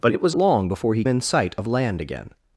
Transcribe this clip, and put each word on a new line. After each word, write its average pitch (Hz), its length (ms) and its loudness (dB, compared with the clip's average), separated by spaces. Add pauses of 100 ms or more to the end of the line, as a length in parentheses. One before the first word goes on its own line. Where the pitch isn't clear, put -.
But 117 120 4
it - 80 -2
was 180 140 0
long 160 320 2
before 110 260 0
he 110 140 0
in 127 120 2
sight 123 380 0
of 101 80 -8
land 113 340 -2
again. 65 300 -10 (260)